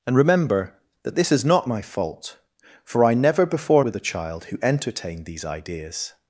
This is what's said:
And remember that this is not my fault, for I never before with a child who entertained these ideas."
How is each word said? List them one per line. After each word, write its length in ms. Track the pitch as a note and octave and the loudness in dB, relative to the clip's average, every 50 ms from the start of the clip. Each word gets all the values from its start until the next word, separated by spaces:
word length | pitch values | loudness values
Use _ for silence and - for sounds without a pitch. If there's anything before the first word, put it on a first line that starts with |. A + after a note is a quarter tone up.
| _ | _
And 100 | - B2+ | 2 4
remember 600 | C3 C#3+ D#3+ F#3 F3+ E3 A#2+ G2+ G2 G2 - _ _ _ _ _ _ _ | 4 6 6 4 2 2 2 0 0 -2 -4 _ _ _ _ _ _ _
that 120 | - - | -4 0
this 160 | - F3+ - | 0 2 2
is 140 | D#3 B2+ A2 | 2 2 4
not 240 | D3 F3 F3+ - | 2 2 2 2
my 140 | A#2+ A#2 G#2+ | -2 -6 -6
fault, 580 | - - - G#2 F#2 D#2 D2 - - - - _ _ _ _ _ _ _ _ _ _ | -6 -8 -6 -6 -4 -4 -6 -12 -18 -18 -20 _ _ _ _ _ _ _ _ _ _
for 200 | - - B2 A#2 | -4 2 4 4
I 100 | A#2 A#2 | 6 4
never 300 | A#2+ C3+ D3+ D#3 - F3+ | 4 2 2 4 4 2
before 400 | E3+ F3 D3+ - - D#3 D3 | 2 0 -6 0 4 4 4
with 140 | C3+ A#2 G2+ | 4 2 -4
a 60 | G2+ | -6
child 440 | - - - F2+ E2 D#2+ E2 E2 - | -8 -6 -6 -6 -6 -6 -8 -10 -10
who 140 | - G2+ - | -10 -6 -2
entertained 640 | - A#2+ C#3+ C#3+ - A#2+ - - - F2 E2+ E2 D#2+ | 0 0 0 0 -2 -6 -8 -8 -10 -10 -10 -10 -12
these 200 | E2 E2 D#2 - | -12 -12 -10 -10
ideas." 680 | D#2 D2+ D#2 D#2 F2+ F2 D#2+ D#2 D#2+ D#2 - - - _ _ _ | -10 -10 -10 -10 -10 -10 -10 -10 -12 -12 -12 -12 -12 _ _ _